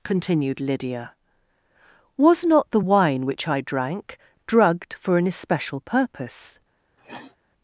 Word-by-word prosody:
continued 170 -8 -1
Lydia. 130 -3 -6 1.0
"Was 335 +5 +5
not 310 -3 +4
the 220 -3 +2
wine 185 -10 +2
which 135 +5 -4
I 140 -3 -1
drank, 135 +9 -6 0.3
drugged 205 -7 +2
for 180 -2 0
an 175 +1 +1
especial 170 -6 -4
purpose? 255 - -5
175 Hz, 110 wpm, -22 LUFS, 135-210 Hz, 1.0 s, Was